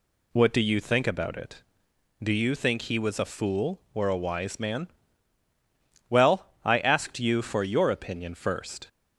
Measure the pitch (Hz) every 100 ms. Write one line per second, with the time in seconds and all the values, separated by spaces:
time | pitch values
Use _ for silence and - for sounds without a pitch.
0 | _ _ _ 117 117 123 107 104 - 120
1 | 123 87 82 - - - _ _ _ _
2 | _ _ 107 107 117 143 131 117 - 113
3 | 110 101 101 - 104 95 135 190 _ 110
4 | 98 92 87 87 95 - 107 117 180 _
5 | _ _ _ _ _ _ _ _ _ _
6 | _ 120 135 190 - _ 110 117 131 151
7 | - - 120 117 - 110 95 123 175 101
8 | - 87 87 85 101 90 - - - _
9 | _